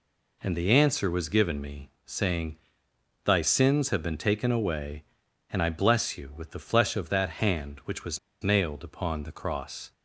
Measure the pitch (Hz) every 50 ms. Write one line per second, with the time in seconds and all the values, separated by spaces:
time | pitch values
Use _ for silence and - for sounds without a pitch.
0 | _ _ _ _ _ _ _ _ - 101 87 85 85 95 117 139 151 143 - -
1 | 104 90 85 90 82 78 92 107 104 87 76 71 71 73 71 71 69 - _ _
2 | _ - - - 107 92 87 85 82 80 78 _ _ _ _ _ _ _ _ _
3 | _ _ _ _ _ - 98 87 80 - - - 131 135 143 147 139 - 104 87
4 | 78 85 80 76 - 107 107 104 - 123 120 117 110 90 80 76 71 73 73 73
5 | _ _ _ _ _ _ _ _ _ _ - 95 85 85 80 80 98 110 120 113
6 | - - - - 71 71 69 73 80 - - 78 - - - 113 110 - - 107
7 | 85 - 101 95 95 85 - - 113 104 90 78 71 71 71 - _ - 98 -
8 | - 87 82 - _ _ _ _ - 98 104 101 90 76 73 71 - 78 - -
9 | 92 85 80 76 73 76 - - - 87 76 69 67 - - - - - _ _